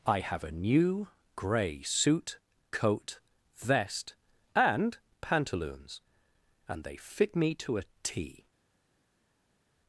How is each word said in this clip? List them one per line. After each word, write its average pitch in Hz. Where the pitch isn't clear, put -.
I 101
have 87
a 80
new 160
gray 95
suit, -
coat, -
vest -
and 170
pantaloons, 78
and 80
they 71
fit -
me 160
to -
a 95
T. -